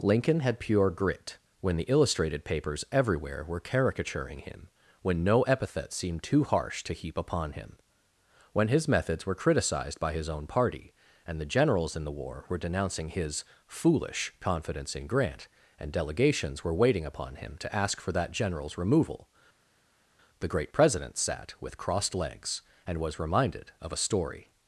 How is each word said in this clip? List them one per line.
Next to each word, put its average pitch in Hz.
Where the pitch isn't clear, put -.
Lincoln 117
had 127
pure 101
"grit." -
When 90
the 82
illustrated 87
papers 76
everywhere 76
were 85
caricaturing 85
him, -
when 87
no 110
epithet 123
seemed 82
too 143
harsh 78
to -
heap -
upon 82
him, 53
when 107
his 156
methods 90
were 95
criticized 76
by 78
his 78
own 76
party, -
and 82
the 78
generals 95
in 80
the 76
war 65
were 90
denouncing 87
his 78
"foolish" -
confidence 78
in 67
Grant, 117
and -
delegations 78
were 85
waiting 95
upon 65
him 64
to -
ask 101
for -
that 85
general's 85
removal, 123
the 90
great 78
President 92
sat -
with -
crossed -
legs, -
and 85
was 80
reminded 90
of 78
a -
story. -